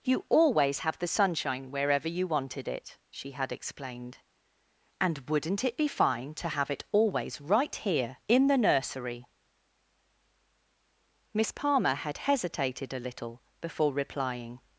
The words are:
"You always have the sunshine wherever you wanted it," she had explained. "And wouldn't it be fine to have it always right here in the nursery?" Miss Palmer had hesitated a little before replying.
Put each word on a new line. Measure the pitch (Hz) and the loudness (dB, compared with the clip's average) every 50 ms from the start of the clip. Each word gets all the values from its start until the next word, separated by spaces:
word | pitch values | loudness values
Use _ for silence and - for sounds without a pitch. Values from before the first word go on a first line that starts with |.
| _ | _
"You | 254 254 - - _ | 2 0 0 2 _
always | - 311 330 302 202 156 143 139 143 - | 6 6 6 6 6 4 2 2 0 -2
have | - 160 - | -4 -4 -2
the | - 175 | -2 -4
sunshine | 175 - - 202 190 170 - - 147 127 131 135 127 | -2 2 2 2 2 2 -2 -2 -4 -4 -4 -6 -6
wherever | 135 139 143 143 143 143 143 | -4 -2 2 2 2 0 0
you | 165 170 180 185 | -2 -2 -2 -2
wanted | 175 165 143 135 131 - 143 123 | 0 0 -2 -2 -4 -8 -6 -6
it," | 127 123 - _ - - _ _ _ | -6 -6 -6 _ -14 -20 _ _ _
she | - - - 139 | -16 -12 -10 -10
had | 131 139 135 127 | -4 -4 -4 -4
explained. | 127 - - - - - 139 127 123 123 123 123 123 - _ _ _ _ _ _ _ _ _ _ _ _ _ _ _ _ | -4 -8 -8 -12 -10 -10 -10 -10 -10 -10 -10 -12 -12 -16 _ _ _ _ _ _ _ _ _ _ _ _ _ _ _ _
"And | - 175 160 143 127 135 | 0 0 0 -2 -2 0
wouldn't | 156 151 - 160 196 196 - | 0 0 2 0 -2 0 -2
it | 262 - | -2 0
be | - 302 | 0 -2
fine | 285 - - 175 139 123 117 127 147 156 | -2 4 4 4 4 4 -2 -6 -8 -8
to | - - 160 | -6 -6 -4
have | 143 147 139 - | -2 -2 0 -2
it | 143 - - _ | -2 -6 -4 _
always | - 208 226 214 147 127 120 131 - - | 2 4 4 4 2 -2 -4 -4 -8 -10
right | 143 147 190 233 302 - - | 0 2 2 2 2 0 -6
here | - - 214 175 139 123 117 131 _ _ | -4 -2 0 2 2 0 -2 -6 _ _
in | - 240 254 269 277 | 4 4 6 6 6
the | 285 | 4
nursery?" | 254 226 185 151 135 135 - - 135 123 123 120 120 123 _ _ _ _ _ _ _ _ _ _ _ _ _ _ _ _ _ _ _ _ _ _ _ _ _ _ _ _ _ _ _ _ _ _ _ _ _ _ _ _ _ _ | 6 6 4 4 4 2 -2 -8 -6 -6 -6 -6 -8 -12 _ _ _ _ _ _ _ _ _ _ _ _ _ _ _ _ _ _ _ _ _ _ _ _ _ _ _ _ _ _ _ _ _ _ _ _ _ _ _ _ _ _
Miss | 208 220 - | -2 -2 -2
Palmer | - - - 294 285 269 190 143 - | -2 -4 0 2 2 4 2 2 0
had | 147 - 151 139 | 0 -4 -6 -8
hesitated | - - - 285 262 - 165 - - 139 131 131 - 139 127 135 | -2 0 0 2 2 0 -4 -2 -2 -2 -2 -2 -6 -8 -6 -6
a | 127 | -6
little | 120 127 120 - 123 117 117 - _ _ _ _ | -6 -8 -8 -6 -8 -8 -8 -12 _ _ _ _
before | - 165 - - 156 147 131 | -10 -10 0 0 0 2 2
replying. | 139 139 _ - 147 135 127 123 123 120 117 123 123 _ _ _ | -2 -4 _ -4 -4 -2 -2 -4 -6 -8 -10 -12 -14 _ _ _